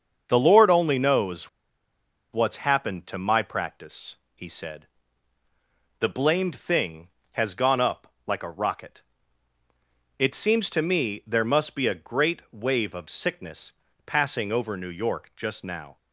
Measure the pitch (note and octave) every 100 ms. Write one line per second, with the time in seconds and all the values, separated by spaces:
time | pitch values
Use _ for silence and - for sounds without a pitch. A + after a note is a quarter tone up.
0 | _ _ _ B2 C#3 G#3 G#3 F3 E3 C3+
1 | C#3 C3 F#2+ F2 - _ _ _ _ _
2 | _ _ _ A2+ A2 - C#3+ C#3 A2 F2+
3 | - F#2 G2 A2+ G2 G#2 E2+ _ D#2 -
4 | - - _ _ E2+ - E2 D#2 _ _
5 | _ _ _ _ _ _ _ _ _ _
6 | A2 A2+ C#3+ F3 F#3 C#3 - E3+ F#2 D#2+
7 | E2+ _ _ - A2 F#2+ C3 C3 B2 F2
8 | _ _ - G2 F2 E2 G2+ F2 - -
9 | _ _ _ _ _ _ _ _ _ _
10 | _ _ C3 - G#3 A3+ G3 E3+ D#3+ F3+
11 | A#2 G#2 - A2+ A2+ D3 D3 - A#2+ F2+
12 | - A#2+ D#3 E3+ _ G#2+ B2 C3 G#2 F2+
13 | D#2 - F3+ - F2 D2+ - _ _ _
14 | - D3+ C#3+ - G2+ A#2 A2 F#2+ F2+ F2
15 | A2+ E2 - - A2 - F#2 E2+ D2 -
16 | _